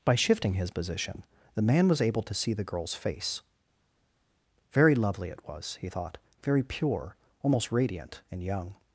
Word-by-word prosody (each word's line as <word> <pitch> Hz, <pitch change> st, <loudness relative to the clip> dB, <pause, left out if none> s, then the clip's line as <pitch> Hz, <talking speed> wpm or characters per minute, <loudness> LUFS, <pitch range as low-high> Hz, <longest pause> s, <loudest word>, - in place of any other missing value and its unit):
By 125 Hz, -, +5 dB
shifting 120 Hz, -, +4 dB
his 90 Hz, -1 st, -2 dB
position, 85 Hz, -3 st, -5 dB, 0.3 s
the 110 Hz, -, -2 dB
man 145 Hz, +12 st, +6 dB
was 165 Hz, -5 st, +4 dB
able 115 Hz, -1 st, +2 dB
to -, -, -8 dB
see 110 Hz, +3 st, 0 dB
the 105 Hz, -1 st, -3 dB
girl's 90 Hz, -4 st, -4 dB
face. -, -, -4 dB, 1.3 s
Very 150 Hz, +2 st, +8 dB
lovely 100 Hz, -, 0 dB
it -, -, -13 dB
was, -, -, -8 dB
he -, -, -6 dB
thought. -, -, -7 dB, 0.2 s
Very 140 Hz, -1 st, +3 dB
pure, 140 Hz, +1 st, -3 dB, 0.3 s
almost 130 Hz, -5 st, +2 dB
radiant 120 Hz, -9 st, -1 dB
and 90 Hz, 0 st, -8 dB
young. 95 Hz, 0 st, -5 dB
110 Hz, 170 wpm, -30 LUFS, 95-135 Hz, 1.3 s, Very